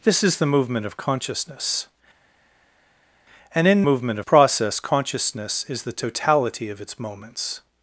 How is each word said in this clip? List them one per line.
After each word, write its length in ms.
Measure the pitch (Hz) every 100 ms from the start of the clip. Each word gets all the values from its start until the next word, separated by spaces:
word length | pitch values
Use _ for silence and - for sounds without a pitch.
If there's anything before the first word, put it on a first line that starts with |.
This 200 | 226 180
is 140 | 202 -
the 100 | 151
movement 400 | 143 123 120 104
of 100 | -
consciousness, 880 | - 131 - 120 - 135 - - - _ _ _ _ _ _ _ _ _ _ _ _ _ _ - _
and 120 | 160 175
in 180 | 202
movement 400 | 175 131 120 107
process 600 | - 156 135 - 107 -
consciousness 840 | - 139 135 123 - 113 104 - -
is 140 | 123
the 100 | 123
totality 800 | - 120 - - 151 117 - 110
of 100 | 101
its 200 | 101 -
moments. 640 | 113 101 110 - - - _ _